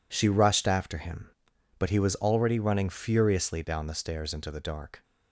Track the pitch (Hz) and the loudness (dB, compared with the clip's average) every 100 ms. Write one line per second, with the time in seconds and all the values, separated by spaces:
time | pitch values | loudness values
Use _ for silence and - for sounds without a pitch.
0 | _ - 107 101 104 - 104 95 - 80 | _ 0 2 6 4 4 2 0 -2 -10
1 | 87 80 - _ _ _ _ _ 92 104 | -8 -12 -14 _ _ _ _ _ 0 2
2 | 98 95 104 113 117 117 107 101 95 - | 2 2 0 2 2 0 0 0 0 -4
3 | - 113 107 95 - 82 80 80 78 78 | 0 2 4 2 0 -4 -4 -4 -4 -8
4 | - 80 76 78 76 73 80 76 73 - | -6 -6 -6 -8 -8 -8 -8 -8 -10 -18
5 | _ _ _ | _ _ _